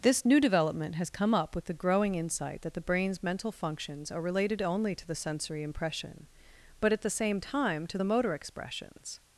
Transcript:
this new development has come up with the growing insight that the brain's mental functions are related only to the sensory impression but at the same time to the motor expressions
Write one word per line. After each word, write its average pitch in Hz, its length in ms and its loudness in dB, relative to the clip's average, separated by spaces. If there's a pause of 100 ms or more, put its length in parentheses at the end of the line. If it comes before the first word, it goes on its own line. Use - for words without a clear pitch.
this 254 240 6
new 269 140 8
development 170 560 4
has 165 160 -2
come 214 240 2
up 160 200 0
with 170 100 -4
the 175 100 -6
growing 190 400 2
insight 160 480 -4
that 165 100 -6
the 175 80 -6
brain's 185 400 0
mental 185 300 -2
functions 151 600 -6
are 170 80 -4
related 196 400 0
only 196 360 0
to - 100 -16
the 170 80 -6
sensory 151 480 -6
impression 151 640 -6 (540)
but 214 120 4
at 214 120 0
the 214 80 -2
same 208 280 0
time 175 460 -2
to 190 140 -6
the 190 80 0
motor 220 280 2
expressions - 880 -10 (180)